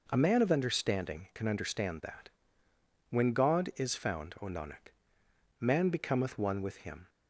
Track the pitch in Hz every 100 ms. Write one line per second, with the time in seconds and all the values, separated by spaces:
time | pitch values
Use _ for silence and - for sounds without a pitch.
0 | - 131 156 240 208 151 123 - - 98
1 | 87 78 95 - 110 104 95 - 98 80
2 | - - - _ _ _ _ _ _ _
3 | _ 120 120 117 135 170 180 - 131 -
4 | 113 82 80 - 101 87 76 - - _
5 | _ _ _ _ _ _ 117 147 185 170
6 | - 127 127 - 101 98 98 - - 78
7 | 90 _